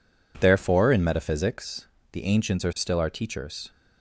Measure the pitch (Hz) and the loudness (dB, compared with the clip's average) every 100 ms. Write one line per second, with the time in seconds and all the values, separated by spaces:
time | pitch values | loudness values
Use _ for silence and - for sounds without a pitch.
0 | _ _ _ - 92 95 - 90 117 120 | _ _ _ 2 4 4 4 2 4 4
1 | 85 78 - 76 95 - - - - _ | 2 -2 -2 -2 -2 -4 -14 -16 -18 _
2 | _ - 95 107 - 92 90 - - 87 | _ -8 0 0 2 -2 -2 -4 -2 0
3 | 80 - 110 - 71 - - _ _ _ | 0 -4 -8 -8 -10 -12 -16 _ _ _